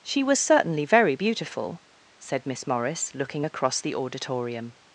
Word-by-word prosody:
"She 280 - 0
was 275 0 +4
certainly 170 - +4
very 220 0 +6
beautiful," 225 - -4 0.4
said 135 0 -6
Miss 130 -2 -6
Morris, 125 +4 -2
looking 145 +3 -4
across 130 -4 -1
the - - -4
auditorium. 120 -3 -6
140 Hz, 145 wpm, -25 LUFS, -, 0.4 s, very